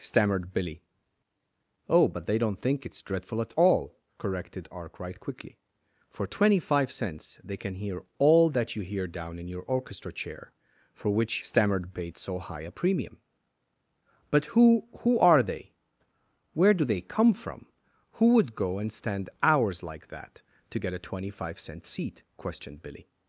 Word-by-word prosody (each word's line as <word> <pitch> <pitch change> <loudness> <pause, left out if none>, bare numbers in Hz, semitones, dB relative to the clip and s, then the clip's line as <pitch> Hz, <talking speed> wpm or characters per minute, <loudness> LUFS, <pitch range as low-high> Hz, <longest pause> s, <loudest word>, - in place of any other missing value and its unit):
stammered 95 -3 +1
Billy. 85 -2 -3 1.1
"Oh, - - +6
but - - -8
they 105 - +1
don't 110 -4 -1
think 135 0 0
it's - - -7
dreadful 95 +3 -4
at 115 - -6
all," 180 +3 +4 0.2
corrected 95 -2 -5
Arkwright, 90 +1 -10
quickly. - - -10 0.5
"For 100 - -5
twenty 205 - +4
five 145 -5 +1
cents 85 - -5
they 100 +1 -6
can 95 -1 -6
hear 95 -2 -6
all 165 +3 +7
that 120 -8 -1
you 105 - -3
hear 95 0 -4
down 85 0 -8
in 85 +1 -9
your 90 0 -7
orchestra 130 -7 -4
chair, - - -9 0.4
for 105 - -2
which 115 +2 0
stammered 95 -3 +1
paid 85 -1 -7
so 95 -1 -4
high 80 -3 -9
a 85 +2 -9
premium." 175 - -1 1.1
"But 150 0 +3
who 230 -1 +6
who 240 0 +3
are 165 - +8
they? 105 - -7 0.8
Where 195 +7 +6
do 165 -5 +1
they 95 -8 -3
come 225 +1 +6
from? 200 - -10 0.5
Who 230 +1 +5
would 205 - +4
go 95 -1 -2
and 110 +1 -4
stand 100 -4 -4
hours 115 - +4
like 80 -3 -11
that - - -14 0.3
to - - -3
get 90 - -4
a - - -4
twenty 95 +2 -7
five 100 - -8
cent - - -9
seat?" - - -3
questioned 75 +3 -9
Billy. 70 -1 -15
100 Hz, 165 wpm, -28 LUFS, 90-145 Hz, 1.1 s, are